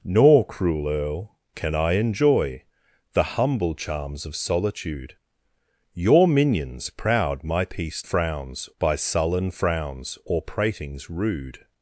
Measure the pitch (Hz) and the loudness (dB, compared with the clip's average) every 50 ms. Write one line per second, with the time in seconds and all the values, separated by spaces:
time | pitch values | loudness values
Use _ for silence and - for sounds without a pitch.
0 | - 87 90 107 127 151 151 127 101 - - - 95 87 80 76 73 73 76 76 | -4 2 4 8 8 10 8 8 6 2 -4 0 0 0 2 0 -2 -2 -2 -2
1 | 73 73 76 85 104 - _ _ _ _ _ - - 80 78 78 80 82 90 101 | -2 -2 -4 -6 -8 -12 _ _ _ _ _ -6 -4 -2 0 0 2 2 2 2
2 | 113 117 101 - 147 147 139 107 78 69 64 62 _ _ _ _ _ _ _ _ | 0 0 0 4 4 4 4 4 2 -2 -6 -10 _ _ _ _ _ _ _ _
3 | _ _ _ 92 80 - - - 123 143 139 110 90 82 78 - - - 78 76 | _ _ _ 0 0 0 0 0 0 0 2 0 0 -2 -2 -4 -6 -6 -6 -6
4 | 71 71 73 71 - 78 73 - - - 87 87 98 104 - - - 85 76 69 | -6 -8 -8 -10 -10 -10 -10 -8 -4 -2 0 0 0 -2 -4 -6 -8 -8 -8 -8
5 | 64 - - _ _ _ _ _ _ _ _ _ _ _ _ _ _ _ _ 87 | -10 -14 -18 _ _ _ _ _ _ _ _ _ _ _ _ _ _ _ _ -2
6 | 87 104 139 165 185 175 147 139 147 147 117 80 69 64 64 64 - - _ - | 4 6 6 6 6 6 4 4 4 2 2 0 -2 -6 -10 -12 -12 -12 _ -6
7 | - 107 117 117 90 73 69 67 - 78 82 87 95 - - - 85 78 - - | -2 0 0 2 0 0 -2 -4 -4 -2 -2 -2 -2 -2 -4 -6 -6 -6 -8 -10
8 | - - - 90 85 80 78 73 67 65 64 - - - _ _ 82 78 76 71 | -8 -2 0 0 0 0 -2 -6 -8 -10 -12 -12 -14 -14 _ _ 0 0 0 -2
9 | - - - 85 80 82 90 90 92 92 - - - 87 82 80 78 71 67 65 | -4 -2 0 0 0 2 0 0 -2 -4 -4 -2 0 0 0 -2 -4 -6 -10 -10
10 | 64 - - - _ - 87 82 - - - - 107 110 104 - 78 71 71 69 | -12 -14 -14 -16 _ -4 -4 -2 -2 -4 -4 -2 -2 -2 -2 -4 -10 -10 -10 -12
11 | - - 85 85 104 113 95 73 67 65 - - - _ _ _ | -12 -10 -6 -4 -2 -2 -2 -4 -8 -10 -14 -18 -20 _ _ _